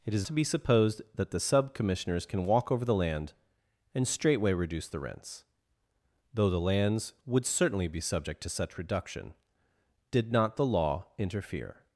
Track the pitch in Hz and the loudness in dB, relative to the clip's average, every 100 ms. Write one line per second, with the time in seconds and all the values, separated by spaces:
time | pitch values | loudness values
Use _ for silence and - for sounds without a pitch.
0 | - 107 95 156 151 156 - 117 110 104 | -2 -2 -2 -2 -2 -2 4 6 4 0
1 | - - 98 87 - 139 135 - 104 90 | -10 -6 -4 -2 2 2 2 -2 0 0
2 | - 87 - 98 90 117 - 123 120 101 | 0 -2 -2 -2 2 2 2 -2 2 2
3 | 85 78 76 _ _ _ _ _ _ 135 | 2 -2 -6 _ _ _ _ _ _ -2
4 | 127 - 156 131 101 90 85 82 - 76 | -2 0 2 4 2 2 -2 -4 -6 -8
5 | 65 - - - _ _ _ _ _ _ | -8 -10 -16 -18 _ _ _ _ _ _
6 | _ _ _ 110 101 90 90 98 104 110 | _ _ _ 2 2 4 2 2 2 0
7 | - _ - 127 127 - 180 98 87 82 | -4 _ 0 0 0 0 2 2 -2 -4
8 | - 87 78 78 85 - 85 - 85 98 | -4 -4 -4 -10 -8 -6 -6 -6 -4 -4
9 | - - 50 - _ _ _ _ _ _ | -4 -12 -12 -18 _ _ _ _ _ _
10 | _ 127 113 117 110 - 139 95 78 73 | _ -2 2 2 2 0 2 2 2 0
11 | - - 95 104 - 80 50 - _ | -6 -6 -4 -4 -6 -8 -8 -14 _